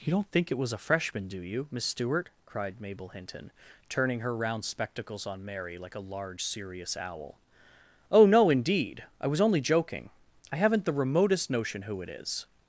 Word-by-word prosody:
"You - - -2
don't 200 +4 0
think 175 0 +1
it - - -1
was 130 -2 -2
a 110 - -5
freshman, 110 - 0
do 95 -1 -10
you, 120 +11 -6
Miss 120 -2 -4
Stewart?" 145 +9 -1 0.2
cried 100 -1 -7
Mabel 100 -2 -11
Hinton, 90 -1 -14 0.4
turning 130 -2 0
her 120 +1 -3
round 115 -2 -3
spectacles 105 +2 -6
on 95 -1 -9
Mary 95 -3 -8
like 90 +1 -14
a 105 - -8
large, 95 -2 -8
serious 90 -4 -4
owl. - - -10 0.7
"Oh, 215 +3 +11
no, 215 0 +8
indeed. 155 +7 +1 0.2
I - - -3
was 150 +7 +2
only 210 -7 +5
joking. 155 - 0 0.4
I - - -5
haven't 215 +1 +3
the 165 - +1
remotest 170 +7 +3
notion 110 -5 -3
who 100 -2 -7
it 85 - -10
is." - - -5
120 Hz, 190 wpm, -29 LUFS, 100-165 Hz, 0.7 s, Oh